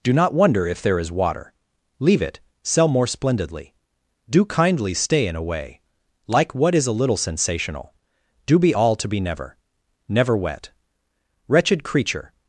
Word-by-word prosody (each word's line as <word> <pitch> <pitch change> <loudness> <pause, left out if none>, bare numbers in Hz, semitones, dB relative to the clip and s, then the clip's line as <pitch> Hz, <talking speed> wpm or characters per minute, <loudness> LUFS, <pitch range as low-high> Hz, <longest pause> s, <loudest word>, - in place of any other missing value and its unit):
Do 125 - +2
not 175 +4 +3
wonder 150 - +3
if 90 +1 -5
there 95 -2 +1
is 85 -1 -5
water. 95 +2 -3 0.5
Leave - - +4
it, - - -6 0.2
sell 165 0 +3
more 125 -4 +2
splendidly. 130 -1 -4 0.6
Do 180 +8 +4
kindly 165 - +1
stay 140 - +1
in 85 - -6
a 80 - -7
way. 80 -1 -8 0.5
Like - - +1
what 160 +7 +2
is 155 -6 +3
a - - 0
little 115 -1 0
sensational. 85 0 -3 0.5
Do 150 +4 +5
be 175 -2 +4
all 115 -4 +2
to 110 - -5
be 105 0 -3
never. 80 -8 -7 0.5
Never 120 +1 +2
wet. 90 -6 -7 0.8
Wretched - - +3
creature. - - -2
115 Hz, 165 wpm, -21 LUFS, -, 0.8 s, Do